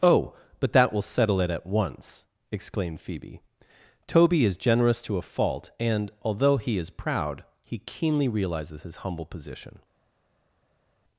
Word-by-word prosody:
"Oh; 180 - +6 0.3
but 135 -4 -1
that 125 -2 +7
will 105 -1 -1
settle 105 -3 +2
it 90 -1 +1
at 85 - -5
once!" 95 - -3 0.3
exclaimed 85 -5 -4
Phoebe. - - -11 0.6
"Toby 165 -5 +6
is 95 -4 +1
generous 120 +2 +4
to 105 -4 -2
a - - -2
fault - - -2
and, 110 -3 0
although 140 +7 +3
he 110 -3 -2
is 85 - -6
proud, 75 -2 -4 0.2
he - - -8
keenly 150 -4 0
realizes 85 - -3
his 85 +1 -13
humble 85 -4 -5
position. 80 -2 -13
105 Hz, 145 wpm, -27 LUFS, 85-120 Hz, 0.6 s, that